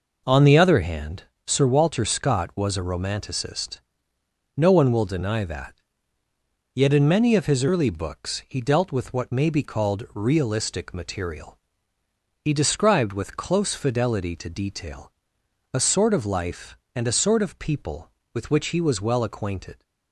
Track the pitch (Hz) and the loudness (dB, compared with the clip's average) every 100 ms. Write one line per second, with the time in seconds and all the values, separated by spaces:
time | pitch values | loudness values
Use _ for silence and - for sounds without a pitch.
0 | _ _ - 135 143 147 180 139 82 80 | _ _ 2 6 8 8 8 4 2 -6
1 | 76 92 - _ - - 135 135 160 - | -8 -12 -16 _ -6 0 2 4 2 0
2 | 107 - 143 104 85 - 101 95 90 90 | -4 -2 -2 -2 -4 -4 -4 -2 -4 -4
3 | 95 104 - 87 - - - - _ _ | -4 -6 -6 -8 -8 -10 -10 -14 _ _
4 | _ _ _ _ _ - 170 180 135 117 | _ _ _ _ _ 0 4 6 6 2
5 | 101 92 95 110 92 67 69 _ _ _ | 0 -2 -2 -4 -4 -8 -10 _ _ _
6 | _ _ _ _ _ _ _ - 135 147 | _ _ _ _ _ _ _ 0 4 4
7 | 143 190 240 214 - 135 143 180 131 82 | 4 4 4 4 2 0 2 2 0 -2
8 | 80 - - - - 135 120 147 185 131 | -8 -8 -10 -12 -8 -6 0 0 0 -4
9 | - 127 - 123 160 151 - 110 104 101 | -4 -6 -4 -2 0 0 -4 -2 -2 -2
10 | - 104 107 160 120 107 - - - 90 | -6 -4 0 2 0 -2 -4 -8 -8 -10
11 | 85 - 90 78 - _ _ _ _ _ | -10 -8 -8 -8 -16 _ _ _ _ _
12 | _ _ _ _ 151 151 139 - 208 190 | _ _ _ _ -2 0 0 2 2 4
13 | 107 98 92 - - 185 196 - 139 120 | 0 -4 -8 -10 -2 -2 -2 -4 -2 0
14 | 123 107 87 87 87 82 98 - 78 - | -2 -2 -4 -8 -10 -6 -8 -8 -14 -14
15 | - _ _ _ _ _ _ 131 - 185 | -18 _ _ _ _ _ _ -2 0 2
16 | 226 196 104 95 87 - - - _ 123 | 2 2 0 -2 -4 -8 -16 -20 _ -4
17 | 117 - 196 226 208 - - 147 - 76 | -2 0 2 2 0 -6 -6 -4 -6 -10
18 | - _ _ 117 - 147 - 170 165 104 | -14 _ _ -10 0 -2 0 -2 0 0
19 | 104 123 110 - 101 95 - - _ _ | 0 0 -2 -4 -6 -6 -10 -20 _ _
20 | _ | _